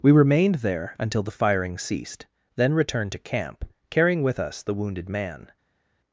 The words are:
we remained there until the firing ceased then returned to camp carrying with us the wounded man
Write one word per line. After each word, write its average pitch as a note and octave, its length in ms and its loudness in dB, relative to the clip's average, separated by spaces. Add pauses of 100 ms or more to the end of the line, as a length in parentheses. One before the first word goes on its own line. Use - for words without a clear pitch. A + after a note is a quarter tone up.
we C#3 100 6
remained D3+ 440 6
there F#2+ 420 -4
until A2+ 240 -2
the G2 80 -6
firing F#2+ 480 -2
ceased - 480 -8 (300)
then B2+ 180 2
returned C3+ 380 -2
to - 80 -10
camp D#2+ 460 -8 (260)
carrying E3+ 320 2
with C3 160 0
us D2 240 -6
the G#2 100 -4
wounded G2 340 -6
man F#2+ 440 -8 (600)